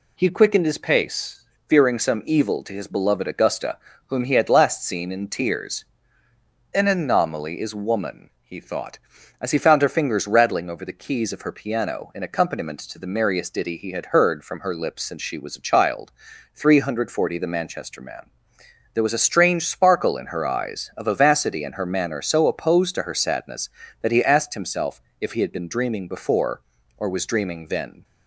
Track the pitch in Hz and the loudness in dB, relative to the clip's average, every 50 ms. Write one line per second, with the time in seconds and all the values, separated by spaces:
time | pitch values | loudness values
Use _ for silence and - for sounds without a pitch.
0 | _ _ _ _ 185 180 180 - 220 208 208 190 170 156 147 - - - 151 113 | _ _ _ _ 0 0 6 4 4 6 6 2 2 2 -2 -2 0 2 2 2
1 | 78 - - - - - - _ _ _ _ _ _ _ 151 151 135 127 123 113 | 2 0 -6 -10 -10 -12 -16 _ _ _ _ _ _ _ 6 8 8 6 2 0
2 | - 135 117 107 - - 156 156 127 101 87 69 69 - 98 98 98 - 92 104 | 0 0 0 -2 -2 0 2 2 2 2 0 -4 -4 -8 -10 -10 -10 -4 -4 0
3 | 95 101 101 90 92 87 - - 110 104 - - - 60 - _ _ - - _ | 2 2 0 0 -2 -6 0 2 2 2 2 0 -6 -6 -8 _ _ -20 -20 _
4 | _ _ 135 127 123 131 135 117 110 - 120 151 156 123 - - - - 95 87 | _ _ -4 -4 -2 2 2 2 4 6 6 6 6 4 2 -8 -8 -8 -6 -6
5 | 87 90 95 95 101 101 - - 139 110 85 57 50 50 - - - _ _ _ | -6 -6 -6 -6 -6 -8 -4 -4 -2 -2 -2 -4 -6 -10 -12 -12 -12 _ _ _
6 | _ _ _ _ _ _ _ _ _ _ _ _ _ _ - 202 202 202 196 180 | _ _ _ _ _ _ _ _ _ _ _ _ _ _ -2 0 2 2 0 0
7 | 156 131 113 92 85 80 78 76 76 78 85 - 104 107 107 104 101 110 117 104 | 2 2 4 4 4 2 -2 -6 -6 -6 -6 -6 -6 -6 -6 -6 -2 -2 -2 -2
8 | 87 65 53 - 50 _ _ _ _ _ - 87 - - 87 71 57 - - - | -2 -6 -10 -12 -20 _ _ _ _ _ -16 -16 -12 -8 -8 -8 -8 -8 -14 -20
9 | _ _ _ - - - _ _ - 135 - 139 - 160 156 143 143 139 - 165 | _ _ _ -20 -20 -20 _ _ -6 -2 -2 4 6 6 6 6 4 2 2 0
10 | 151 131 110 101 - 101 104 117 120 110 104 85 87 90 85 82 95 90 90 _ | 0 2 0 -2 0 4 4 4 4 4 2 -4 -4 -4 -8 -8 -8 -12 -12 _
11 | - - 139 120 113 101 101 - - - - - - 104 110 113 107 80 64 52 | -6 -4 -2 -2 -2 -4 -4 -6 -8 -10 -10 -8 -8 -4 -2 -2 -2 -2 -4 -6
12 | - - _ 98 95 90 - - 180 175 - 107 85 78 76 73 - - - 85 | -8 -10 _ -8 -8 -6 0 0 0 0 0 -6 -6 -6 -8 -10 -14 -16 -14 -10
13 | 90 90 98 113 110 104 95 90 80 - - 101 85 87 85 - - 95 90 90 | -8 -4 0 0 2 2 2 0 -4 -4 -4 -4 -4 -4 -6 -8 -8 -8 -8 -8
14 | - - - 165 120 90 82 76 - - 95 82 - 95 87 82 82 78 - - | -6 2 4 4 4 4 2 -2 -8 -12 -12 -8 -6 -6 -6 -4 -6 -6 -6 -8
15 | - - 85 80 - - 90 76 67 73 - - - - - 123 95 73 58 52 | -10 -10 -10 -10 -10 -10 -10 -10 -10 -10 -12 -10 -2 2 4 4 4 2 0 -4
16 | - _ _ _ - - - - - _ _ - - 151 151 143 120 131 123 113 | -12 _ _ _ -20 -20 -20 -20 -20 _ _ 2 4 6 6 6 4 2 -2 -2
17 | 120 104 - - 92 80 87 85 90 85 87 85 82 80 - 76 - - - - | -4 -4 -2 -2 -2 -2 -2 -4 -4 -2 -2 -4 -4 -6 -10 -12 -12 -14 -16 -16
18 | 64 64 - - - _ _ _ _ _ _ _ - - _ _ _ _ _ 113 | -16 -16 -16 -16 -18 _ _ _ _ _ _ _ -20 -20 _ _ _ _ _ -2
19 | 110 107 113 113 - - - 170 175 175 180 170 - - - _ 185 185 180 180 | 0 0 0 0 0 2 4 4 4 4 4 0 -2 -6 0 _ 4 4 6 4
20 | - 92 73 64 64 - 87 82 78 67 65 58 50 50 50 - - - _ - | 2 -2 -2 -2 -8 -6 -6 -4 -2 -2 -2 -4 -4 -6 -10 -12 -14 -12 _ -4
21 | 107 110 101 - 139 151 147 - - 117 - 78 71 71 71 - 92 90 95 95 | -2 -2 2 4 4 4 4 2 0 -4 -4 -4 -8 -8 -6 -6 -6 -2 -2 -2
22 | 90 82 78 73 - - - 156 160 131 117 - - 160 170 180 185 180 - - | -2 -2 -4 -6 -4 0 2 2 2 2 0 0 0 2 4 4 2 2 -4 -6
23 | - 87 80 - - 82 73 62 - - 60 58 - - _ - - - _ _ | -6 -4 -4 -4 -2 -2 -2 -4 -4 -8 -12 -12 -12 -12 _ -20 -20 -20 _ _
24 | - 113 117 120 - 135 143 151 - - - 110 92 - - 87 78 71 - _ | -2 2 2 2 4 4 2 2 2 -2 -10 -10 -8 -6 -4 -4 -4 -4 -6 _
25 | _ _ _ _ 107 101 - 117 104 87 - 90 87 82 - 120 127 123 113 101 | _ _ _ _ -8 -4 -2 -2 -2 -2 -2 -8 -8 -6 -4 -4 -2 -2 -4 -4
26 | 92 87 92 - - - 127 92 73 60 60 - _ _ _ _ _ _ _ _ | -6 -8 -10 -6 -2 0 0 2 0 -2 -4 -8 _ _ _ _ _ _ _ _
27 | 107 98 92 92 - - 117 110 101 90 85 82 82 78 92 82 73 57 50 - | -6 -4 -4 -4 -4 -2 -2 -2 -2 -2 -6 -10 -8 -6 -4 -4 -4 -8 -12 -20
28 | - _ _ _ _ | -20 _ _ _ _